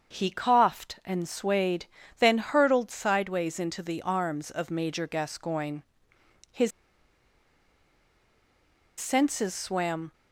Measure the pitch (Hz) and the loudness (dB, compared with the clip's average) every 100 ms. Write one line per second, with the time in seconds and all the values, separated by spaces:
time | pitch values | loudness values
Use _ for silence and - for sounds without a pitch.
0 | _ - 185 - 240 240 208 - - - | _ -4 -2 0 4 6 6 2 -18 -16
1 | - 185 170 - 196 202 185 175 - - | -6 -4 -4 -4 0 2 2 -2 -6 -20
2 | - - 233 226 - 294 277 254 220 - | -20 4 4 4 2 4 6 4 2 -4
3 | 214 196 190 185 165 165 170 175 170 165 | 0 0 0 -2 -2 -2 -4 -4 -6 -6
4 | - 185 175 151 151 - 160 165 160 156 | -2 -2 -2 -4 -6 -6 -4 -2 -2 -4
5 | 160 160 151 - 170 160 147 147 _ _ | -4 -4 -4 -6 -4 -4 -4 -8 _ _
6 | _ _ _ _ - - 233 - _ _ | _ _ _ _ -20 -2 -2 -2 _ _
7 | _ _ _ _ _ _ _ _ _ _ | _ _ _ _ _ _ _ _ _ _
8 | _ _ _ _ _ _ _ _ _ - | _ _ _ _ _ _ _ _ _ -12
9 | - 262 285 - 202 - - 185 175 160 | 0 2 2 0 -4 -4 -4 -2 -2 -4
10 | 160 _ _ | -8 _ _